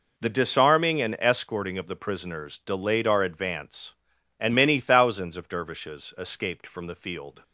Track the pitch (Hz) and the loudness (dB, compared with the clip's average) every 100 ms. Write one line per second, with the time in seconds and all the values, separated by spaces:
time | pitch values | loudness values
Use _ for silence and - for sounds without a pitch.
0 | _ _ 113 107 120 - 139 156 165 156 | _ _ -2 0 2 4 6 6 4 0
1 | 113 110 120 123 - 110 95 92 85 92 | -2 2 2 2 -2 -4 -4 -6 -6 -8
2 | - 95 90 82 73 - - 95 101 110 | -6 -6 -6 -10 -10 -14 -6 -4 0 2
3 | 113 104 92 80 92 82 - - - _ | 4 2 2 -2 -6 -6 -10 -16 -16 _
4 | _ _ _ _ 110 120 143 143 - 127 | _ _ _ _ 0 4 4 2 4 6
5 | 123 98 87 85 - 90 80 78 80 73 | 6 0 -8 -10 -8 -8 -8 -10 -12 -14
6 | - - 90 - 95 87 - 90 87 85 | -14 -12 -10 -6 -6 -8 -12 -12 -12 -10
7 | 95 82 71 - _ | -10 -10 -10 -18 _